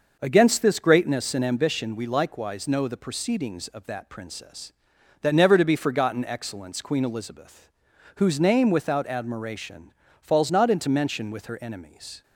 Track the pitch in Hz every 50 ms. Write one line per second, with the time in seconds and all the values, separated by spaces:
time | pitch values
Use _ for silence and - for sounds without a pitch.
0 | _ _ _ _ - 135 127 196 233 233 - - - 214 - - - 165 156 170
1 | 180 - 143 127 - - - 127 127 127 123 117 151 160 - - 120 110 110 107
2 | 120 117 120 135 165 - - - 110 104 101 98 - 147 139 139 139 123 120 -
3 | - 131 123 - - - 233 214 147 113 92 87 85 - - 110 98 - 107 95
4 | - _ - - 92 82 - - - - - - - - _ _ _ _ _ _
5 | _ _ _ _ - 147 147 160 175 190 196 185 170 160 156 - - 151 123 139
6 | 131 123 110 120 123 110 120 - - - - 101 95 92 92 - - - 147 139
7 | 131 123 113 113 101 - 80 - - - - - _ _ _ _ _ _ _ _
8 | _ - _ - 196 190 147 139 165 185 226 254 262 220 175 156 - - 143 143
9 | 139 - 127 123 117 120 117 113 110 113 110 101 - - 92 80 82 - _ _
10 | _ _ _ _ _ - 156 151 156 131 175 190 233 233 214 165 - 143 135 143
11 | 147 135 - - 113 104 107 104 - - 117 110 120 117 110 92 82 76 - _
12 | - - - - _ _ _